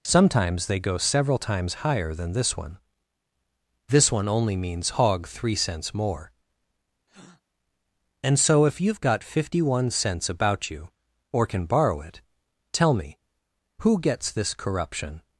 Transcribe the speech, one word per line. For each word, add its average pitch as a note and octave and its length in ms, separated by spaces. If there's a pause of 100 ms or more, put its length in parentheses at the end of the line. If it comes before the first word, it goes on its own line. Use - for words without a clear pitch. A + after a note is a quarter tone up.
Sometimes G#2 600
they G2 140
go F#2 180
several C#3 400
times F2+ 480
higher G2 280
than F2 200
this B2 240
one. D#2+ 220 (1080)
This C#3+ 220
one G2+ 180
only A2 260
means F2 360
hog F#2+ 360
three A2+ 280
cents E2 380
more. G2 380 (1900)
And C3+ 160
so D3+ 260
if C#3+ 140
you've G3+ 220
got A2+ 220
fifty D#3+ 420
one B2+ 260
cents F#2 380
about G2 400
you, D#2+ 200 (420)
or A#2 160
can F2+ 180
borrow A2+ 360
it" D#2+ 200 (520)
"Tell E3 200
me: D2 240 (600)
who G#3+ 200
gets D3 320
this - 220
corruption?" E2 720 (160)